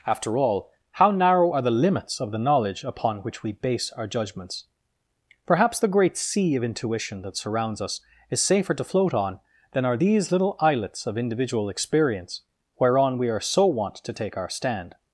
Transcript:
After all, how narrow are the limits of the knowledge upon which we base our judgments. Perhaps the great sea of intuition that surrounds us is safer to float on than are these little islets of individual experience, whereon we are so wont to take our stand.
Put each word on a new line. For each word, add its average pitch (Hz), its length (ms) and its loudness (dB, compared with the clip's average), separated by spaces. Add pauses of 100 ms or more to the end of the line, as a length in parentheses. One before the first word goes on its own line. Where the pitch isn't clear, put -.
After 110 320 -2
all, 113 340 0 (220)
how 202 180 4
narrow 180 420 4
are 139 100 0
the 123 100 0
limits 135 500 0
of 113 100 -4
the 110 80 -4
knowledge 117 460 0
upon 113 340 -2
which 107 240 -8
we 107 100 -4
base 123 400 -4
our 113 140 -8
judgments. 101 580 -8 (840)
Perhaps 196 340 2
the 226 80 2
great 185 300 2
sea 180 380 0
of 120 80 -2
intuition 110 600 -4
that 95 140 -10
surrounds 110 440 -4
us - 200 -6 (280)
is 127 120 -2
safer 185 320 2
to 135 100 -4
float 190 300 0
on 98 260 -2 (340)
than 131 120 0
are 123 120 2
these 190 360 2
little 185 280 2
islets 135 480 0
of 104 100 -4
individual 120 520 -2
experience, 113 760 -2 (360)
whereon 131 380 4
we 123 120 0
are 107 120 -2
so - 240 2
wont 113 320 0
to - 160 -10
take 104 240 -6
our 92 120 -6
stand. 101 460 -4 (180)